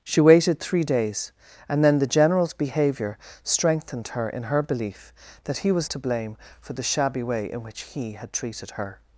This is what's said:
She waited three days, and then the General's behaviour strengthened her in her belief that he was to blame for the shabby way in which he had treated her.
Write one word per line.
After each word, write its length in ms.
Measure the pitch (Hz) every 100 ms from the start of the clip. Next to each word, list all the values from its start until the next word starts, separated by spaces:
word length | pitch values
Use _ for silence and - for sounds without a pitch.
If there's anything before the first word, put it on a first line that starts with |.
She 180 | - -
waited 380 | 156 165 170 156
three 240 | - 180
days, 480 | 147 127 107 104 - _ - - -
and 140 | 143
then 160 | 151 147
the 80 | 135
General's 460 | 151 156 185 170
behaviour 640 | - 143 156 143 127 104 107 - -
strengthened 640 | - - 165 160 - 123 110
her 200 | 123 113
in 140 | -
her 180 | 117 147
belief 520 | 147 131 107 - - _ - -
that 140 | - 139
he 120 | 196
was 180 | 180 156
to 80 | 143
blame 380 | 131 120 110 107 - -
for 120 | -
the 100 | 123
shabby 400 | 123 - 139 127
way 280 | 120 117 104
in 120 | 120
which 180 | 113 -
he 300 | - 151 117
had 200 | 107 120
treated 380 | - 120 - -
her. 280 | - 98 95 _